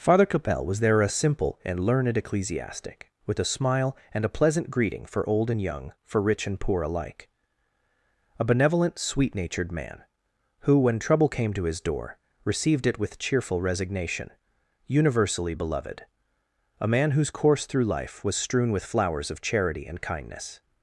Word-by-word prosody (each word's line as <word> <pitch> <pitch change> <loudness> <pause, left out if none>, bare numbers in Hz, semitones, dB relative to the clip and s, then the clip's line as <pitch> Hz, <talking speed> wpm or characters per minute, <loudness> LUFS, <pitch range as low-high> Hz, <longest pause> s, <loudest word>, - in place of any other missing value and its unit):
Father 185 +4 +8
Capel 170 -5 -1
was 95 +3 -2
there 110 -1 +5
a 100 - +2
simple 150 +6 0
and 90 -1 -4
learned 120 +4 +2
ecclesiastic, 100 -2 -6 0.2
with - - -2
a - - +1
smile 130 0 +1 0.2
and 110 0 0
a - - +1
pleasant 160 +2 +2
greeting 115 -7 -1
for - - -3
old 110 +2 +2
and 110 -3 0
young, 70 -8 -6
for 110 - 0
rich 105 0 0
and 100 -1 -4
poor 90 - -1
alike. 75 -3 -6 1.1
A 115 - +1
benevolent, 150 +8 +4
sweet 135 -5 0
natured 90 -1 -4
man, 75 -7 -9 0.6
who, 140 0 +6
when 120 -4 +3
trouble 155 +4 +4
came 120 -5 -2
to 95 -4 -3
his 80 +2 -3
door, - - -5 0.3
received 130 +5 +1
it 120 - +1
with 105 - -5
cheerful 120 -9 0
resignation; 90 -1 -3 0.6
universally 115 - +2
beloved; 80 -1 -6 0.8
a 105 - -2
man 130 +7 +3
whose 145 +1 +2
course 150 -3 +3
through 130 -3 +1
life 105 - -4
was - - -1
strewn 120 -2 +1
with 95 -3 -1
flowers 75 - -1
of - - -11
charity - - -1
and - - -11
kindness. - - -8
110 Hz, 165 wpm, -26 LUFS, 95-135 Hz, 1.1 s, Father